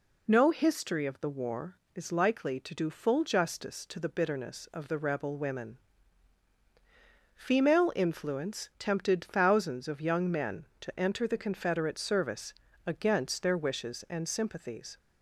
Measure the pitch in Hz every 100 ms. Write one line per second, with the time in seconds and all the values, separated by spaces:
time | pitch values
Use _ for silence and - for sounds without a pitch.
0 | _ _ - 220 294 320 320 - - 165
1 | 139 131 147 139 123 117 175 - _ -
2 | - 170 190 226 147 131 - 160 156 -
3 | 226 269 320 196 170 - - - - 180
4 | 156 - 156 139 120 - - 160 143 156
5 | 147 143 143 143 143 131 110 127 _ _
6 | _ _ _ _ _ _ _ _ _ _
7 | - _ _ _ - 262 277 330 349 -
8 | 175 160 147 139 180 - - _ - 196
9 | - 180 - 202 180 208 175 123 143 143
10 | 156 170 180 170 120 101 - _ - -
11 | 185 196 233 226 214 185 180 165 156 -
12 | - 202 139 104 - - _ _ - 160
13 | 214 202 131 - 180 180 147 - 117 120
14 | - 170 165 - 165 165 - 113 - -
15 | _ _